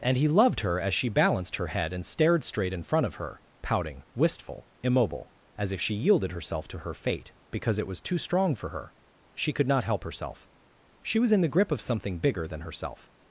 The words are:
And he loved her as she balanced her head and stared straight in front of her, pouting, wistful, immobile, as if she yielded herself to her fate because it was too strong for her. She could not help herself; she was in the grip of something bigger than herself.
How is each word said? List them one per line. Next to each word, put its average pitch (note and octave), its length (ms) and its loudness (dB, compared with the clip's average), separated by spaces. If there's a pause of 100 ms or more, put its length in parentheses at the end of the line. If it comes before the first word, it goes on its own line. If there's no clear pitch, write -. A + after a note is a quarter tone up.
And B2+ 160 0
he C#3+ 100 2
loved F3+ 340 4
her F2+ 180 0
as F2+ 140 0
she - 160 -2
balanced A#2+ 480 0
her F2 100 -2
head E2 260 -2
and F2+ 120 -4
stared E3 380 4
straight F#2 300 -2
in F2 100 -4
front D3+ 220 2
of F2 100 -4
her, D2+ 260 -8 (200)
pouting, D#2 420 -2 (120)
wistful, - 520 -2 (140)
immobile, A#2+ 500 2 (260)
as G#2 140 -2
if F#2 80 -4
she - 140 -2
yielded A2 380 2
herself E2 380 -4
to F2 100 -8
her E2 160 -8
fate - 380 -4 (180)
because G#2+ 260 0
it G2 100 -2
was F#2 140 -6
too - 160 -2
strong F3+ 380 2
for - 140 -8
her. D#2 240 -8 (420)
She - 180 -2
could C3 140 2
not C3 160 2
help G#2 200 0
herself; - 460 -8 (540)
she - 160 0
was A#3 120 4
in G3+ 100 6
the D#3 120 2
grip F#3 180 2
of C#3 100 0
something G#2 360 -2
bigger F2 300 0
than D#2 140 -6
herself. D#2 500 -8 (200)